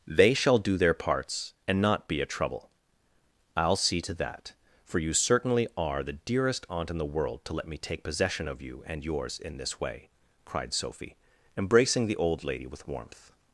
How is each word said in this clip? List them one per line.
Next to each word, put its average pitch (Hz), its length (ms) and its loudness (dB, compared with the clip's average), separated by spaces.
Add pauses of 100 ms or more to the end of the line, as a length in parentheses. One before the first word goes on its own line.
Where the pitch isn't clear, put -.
"They 92 260 8
shall 131 240 4
do 98 200 2
their 85 180 6
parts - 580 -4 (140)
and 95 140 4
not 104 260 2
be 73 140 -2
a 69 40 0
trouble; - 460 -4 (840)
I'll 82 180 4
see - 280 0
to - 100 -6
that, - 400 -6 (320)
for - 120 -4
you 80 160 0
certainly 120 640 2
are 71 280 -2
the 71 160 -8
dearest 131 500 -2
aunt 85 200 -4
in 85 80 -4
the 78 80 0
world 73 400 -4
to - 80 -8
let 80 140 -6
me 78 100 -10
take - 280 -8
possession 82 420 -2
of 67 140 -8
you 64 260 -12
and 78 160 -8
yours 71 360 -4
in 76 180 -10
this - 240 -8
way," 60 280 -8 (360)
cried 64 280 -6
Sophie, - 440 -8 (400)
embracing 117 500 4
the 104 80 0
old 82 300 0
lady 65 200 -4
with 64 220 -14
warmth. 58 440 -12 (220)